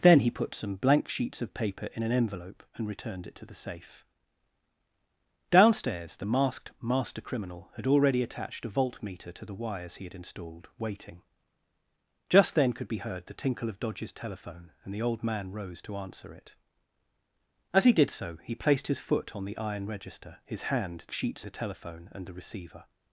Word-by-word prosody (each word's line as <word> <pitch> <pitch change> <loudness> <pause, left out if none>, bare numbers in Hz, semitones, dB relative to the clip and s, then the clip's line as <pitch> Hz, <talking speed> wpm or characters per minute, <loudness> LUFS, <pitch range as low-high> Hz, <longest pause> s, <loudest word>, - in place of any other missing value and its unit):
Then 175 -5 +11
he 120 - +3
put - - -4
some 100 -2 -4
blank 135 +9 +5
sheets 120 - -3
of 120 - -4
paper 105 -5 -3
in 115 - -3
an 115 - 0
envelope 100 -7 -1
and 110 -2 -3
returned 95 -3 -7
it - - -15
to - - -13
the - - -16
safe. - - -10 1.5
Downstairs 175 - +7
the - - -7
masked 130 +5 +1
master 125 +2 -1
criminal 90 -6 -7
had - - -8
already 140 -2 +6
attached 120 - -6
a 115 - -4
voltmeter 105 -7 -3
to - - -11
the 100 - -9
wires 95 -5 -6
he 95 - -10
had 90 - -11
installed, 85 -1 -11
waiting. 105 -5 -7 1.1
Just 195 -1 +8
then 135 -5 +6
could 120 - -7
be 110 - -2
heard 90 -3 -6
the - - -12
tinkle 125 -3 -2
of 100 -4 -7
Dodge's 110 -2 -4
telephone 85 -1 -10
and 100 - -8
the 105 - -4
old 115 -1 -1
man 105 -4 -2
rose 95 -5 -8
to 105 - -8
answer 95 -1 -9
it. - - -19 1.2
As 195 - +8
he 250 - +10
did 155 -9 +6
so 85 -2 -3
he 115 - -5
placed 145 0 +3
his 140 - 0
foot - - -1
on 100 - -5
the 100 +3 -6
iron 105 -2 -3
register, 105 -2 -9
his - - -6
hand 85 -1 -2
sheets - - -3
the - - -9
telephone 85 +1 -8
and 95 - -8
the 90 - -11
receiver. 90 0 -10
105 Hz, 185 wpm, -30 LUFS, 90-125 Hz, 1.5 s, Then